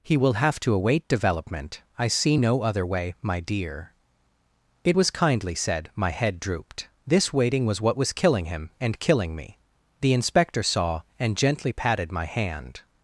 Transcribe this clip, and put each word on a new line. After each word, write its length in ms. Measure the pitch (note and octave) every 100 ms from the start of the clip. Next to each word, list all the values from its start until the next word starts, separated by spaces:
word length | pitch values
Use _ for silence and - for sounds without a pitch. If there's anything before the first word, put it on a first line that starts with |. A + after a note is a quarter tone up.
"He 140 | - D3+
will 160 | C3+
have 260 | A2 D3+ -
to 120 | -
await 340 | G2 G2+ D#3 _
development. 720 | A2+ G2+ E2+ - D#2 C#2+ - _ -
I 100 | A#2+
see 300 | - D#3 D3+
no 260 | A2+ B2+
other 240 | A2+ G2+ F2+
way, 280 | F#2 F2 -
my 180 | G#2 F2+
dear." 540 | E2+ G#2 E2+ D2 F2 _ _ _ _ _ _ _ _ _
It 140 | F3
was 160 | F3+ F#3
kindly 440 | - E3 A#2+ F2+
said, 340 | E2 - E2 D#2+
my 160 | - F#2
head 280 | - A2 F2
drooped. 500 | G2 E2 - - - _ -
This 260 | F3 -
waiting 320 | - B2 C3
was 160 | A#2 G2
what 160 | A2 B2
was 160 | C3+
killing 340 | - F3+ A2+ E2
him 240 | E2 D#2+ _
and 200 | A#2+ -
killing 360 | - C#3 E2+
me. 240 | D#2+ - - _ _ _ _
The 120 | C3+
inspector 500 | B2+ - F3 E3+ A#2+
saw 400 | G2+ G#2+ E2+ E2 - _
and 180 | A#2 G2+
gently 360 | C#3 D3 C3+
patted 380 | - A#2+ A2 E2
my 140 | F2
hand. 580 | E2 - G2 D2+ B1+ - _ _